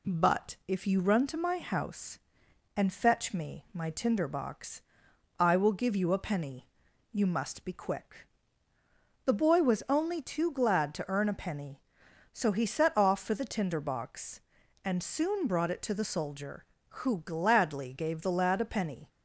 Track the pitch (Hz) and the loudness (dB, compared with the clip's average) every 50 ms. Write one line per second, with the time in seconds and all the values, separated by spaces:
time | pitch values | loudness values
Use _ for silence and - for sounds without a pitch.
0 | _ 196 180 160 170 170 151 - - - - _ _ - 190 180 - 202 190 190 | _ -2 0 4 4 4 4 2 -4 -10 -18 _ _ -4 -4 -2 0 2 2 4
1 | 180 196 208 240 277 269 - 330 339 349 359 349 285 - 202 156 139 - - - | 4 6 4 4 4 2 -2 -2 -2 -2 -2 -2 -4 -4 -2 -2 -2 -4 -8 -12
2 | - - - - _ _ _ _ _ _ _ _ _ _ _ 208 202 190 - - | -14 -14 -16 -18 _ _ _ _ _ _ _ _ _ _ _ 0 0 0 0 4
3 | - 233 233 - - - - 175 151 147 139 151 - _ - 175 165 160 160 - | 4 4 4 4 -2 -6 -4 -4 -6 -6 -10 -12 -14 _ -10 -6 -6 -6 -6 -2
4 | - 233 233 202 170 135 147 143 131 139 135 _ - - - - _ _ _ _ | 0 0 2 2 0 -2 -2 -6 -6 -6 -10 _ -14 -16 -16 -16 _ _ _ _
5 | _ _ _ _ _ _ _ - 175 175 175 185 196 214 202 180 240 247 202 196 | _ _ _ _ _ _ _ 2 4 6 6 6 4 4 2 2 0 0 2 2
6 | 180 165 185 196 - - 214 180 160 135 131 127 - _ _ _ _ _ _ _ | 2 2 2 0 0 -2 -2 -2 -2 -4 -8 -12 -16 _ _ _ _ _ _ _
7 | _ _ - 202 202 185 175 147 - - - - _ 185 180 - - - 151 127 | _ _ -2 0 2 2 2 0 -2 -4 -10 -8 _ -8 -8 -6 -4 -4 -4 -4
8 | - _ - - - _ _ _ _ _ _ _ _ _ _ _ _ _ _ _ | -4 _ -20 -20 -20 _ _ _ _ _ _ _ _ _ _ _ _ _ _ _
9 | _ _ _ _ _ - 226 202 311 311 330 359 320 254 226 - - - 277 294 | _ _ _ _ _ 0 0 4 4 4 6 6 6 4 2 2 0 0 0 0
10 | 320 330 349 339 254 - - - 330 339 277 262 247 226 190 165 147 147 151 - | 0 -2 -4 -6 -6 -6 -4 -2 -2 -2 0 0 2 2 2 2 0 -2 -4 -8
11 | - - 190 196 208 208 202 - - 180 147 147 143 143 139 _ _ _ _ _ | -6 -2 0 0 0 0 -2 -4 -6 -6 -6 -6 -8 -12 -14 _ _ _ _ _
12 | - - - - - _ _ - - 220 185 202 233 196 - - 302 320 - 214 | -20 -20 -20 -20 -20 _ _ -2 0 0 2 2 -2 -2 2 4 2 4 6 4
13 | 202 190 196 - - - 220 208 269 - - 226 202 180 170 151 147 151 131 120 | 4 4 4 0 -2 -4 -2 -2 -2 -4 -2 -2 -2 0 -2 -2 -2 -4 -4 -4
14 | 120 - - - - - - - _ _ _ _ _ _ _ _ _ 196 180 180 | -6 -8 -12 -16 -14 -14 -16 -18 _ _ _ _ _ _ _ _ _ -2 -2 -2
15 | - - - - 311 370 415 403 359 196 185 170 170 165 - - - - 202 185 | -4 -4 -2 -2 0 0 0 0 0 2 2 2 2 0 -2 -4 -4 -4 -2 -2
16 | 220 - - 180 156 147 143 139 143 139 - - - _ _ _ _ _ - - | -4 -2 -2 -4 -4 -4 -6 -10 -10 -10 -12 -14 -16 _ _ _ _ _ -16 -4
17 | - 269 226 170 151 - 165 160 175 214 240 220 180 151 147 139 139 127 131 - | -2 -2 -2 -2 -4 -6 -6 0 2 4 6 6 4 2 -2 -6 -6 -8 -6 -4
18 | 160 160 165 160 - 190 175 180 180 180 190 196 220 214 - 220 180 156 135 - | -4 -4 -4 -2 -2 0 2 2 2 2 2 0 -2 -2 -2 -2 -2 -2 -6 -10
19 | 151 _ _ _ | -14 _ _ _